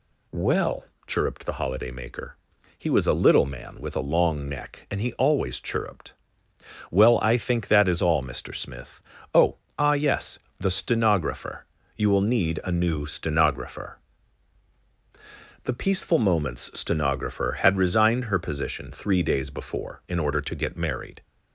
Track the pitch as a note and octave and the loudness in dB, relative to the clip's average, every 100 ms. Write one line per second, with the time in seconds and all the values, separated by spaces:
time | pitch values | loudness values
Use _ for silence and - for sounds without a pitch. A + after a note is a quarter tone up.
0 | _ _ _ E2+ G2 F3+ E3+ - - _ | _ _ _ -2 0 2 0 -4 -10 _
1 | - - C#2+ - - D2 C#2 C2 B1+ B1 | -4 -2 0 -2 -8 -4 -4 -4 -6 -8
2 | A#1+ - - - _ _ - _ D#3+ A#2+ | -10 -10 -12 -16 _ _ -20 _ 2 2
3 | E2+ D#2+ A#2+ D3 C#2 B1 G#1 G1+ C2+ C2+ | 4 4 6 6 2 -4 -10 -8 -4 -4
4 | C#2 D#2+ E2+ D2+ C#2 C2+ - - - G2+ | 0 2 2 0 -4 -6 -8 -16 -8 -4
5 | A#2+ - C#3 C#3+ C2 - - C2+ G1+ - | -4 0 0 2 -2 -6 -4 -6 -6 -14
6 | - _ _ _ _ _ - - - F2+ | -20 _ _ _ _ _ -20 -20 -2 6
7 | A2 A#2 A2 A#2 - A#2+ - G#2+ F#2+ F2 | 6 6 2 0 0 -2 2 4 4 2
8 | F#2 D2+ C2 A#1+ - - - B1 B1 - | 2 2 0 -8 -4 -4 -4 -6 -14 -18
9 | _ - - - - - _ - D3 D3 | _ -20 2 4 4 0 _ -2 0 2
10 | D3 - - - _ _ G2 - - A#2 | 0 0 -2 -4 _ _ 0 0 0 2
11 | A2+ G2+ D2 - - - _ _ _ - | 4 2 0 -6 -10 -12 _ _ _ 0
12 | G#2 G2 G#2 B2 E2 D#2+ F#2 F2 F2 D#2 | 2 4 2 0 0 -2 -2 0 0 0
13 | C#2+ - D#2+ D#2 D#2 C2+ A#1+ - - - | -4 -4 -2 2 2 0 -10 -10 -12 -14
14 | _ _ _ _ _ _ _ _ _ _ | _ _ _ _ _ _ _ _ _ _
15 | _ - - - - - - B2+ F#3+ F#3+ | _ -20 -20 -20 -20 -8 -6 -2 0 0
16 | - D#3+ G#2 E2+ C#2+ B1 - - - D#2 | 2 2 4 2 0 -4 -4 -4 0 0
17 | C#2+ C2+ B1+ - B1 C#2 G2 G2 F2+ G#2+ | 0 -2 -6 -4 -4 2 2 2 2 4
18 | A2 B2 A#2+ F#2+ - C#2+ C2 - C2 - | 2 0 -2 -4 -2 -4 -4 -6 -10 -6
19 | G#2 F#2 D#2 C#2 C2+ C#2 - B1 G1+ - | 0 2 2 0 -2 -8 -6 -6 -6 -12
20 | - F2 D2 D2 - D2 C#2 - D#2+ A#1+ | -4 -2 0 -2 -4 -4 -4 -2 -4 -4
21 | G#1 G1+ _ _ _ | -10 -16 _ _ _